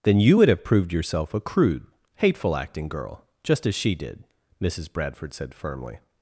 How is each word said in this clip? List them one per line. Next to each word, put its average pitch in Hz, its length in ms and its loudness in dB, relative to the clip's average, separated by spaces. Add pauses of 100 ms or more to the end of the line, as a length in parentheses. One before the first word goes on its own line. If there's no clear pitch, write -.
"Then 101 160 4
you 139 200 6
would 214 100 8
have 95 160 2
proved 95 280 2
yourself 80 420 -4
a 104 60 -2
crude, 107 460 0 (320)
hateful 107 400 0
acting 78 320 -8
girl, 69 360 -10 (180)
just - 240 -2
as 104 80 0
she 101 220 -2
did," 69 280 -14 (360)
Missus 87 280 -4
Bradford 73 460 -8
said 67 200 -12
firmly. 64 440 -12 (240)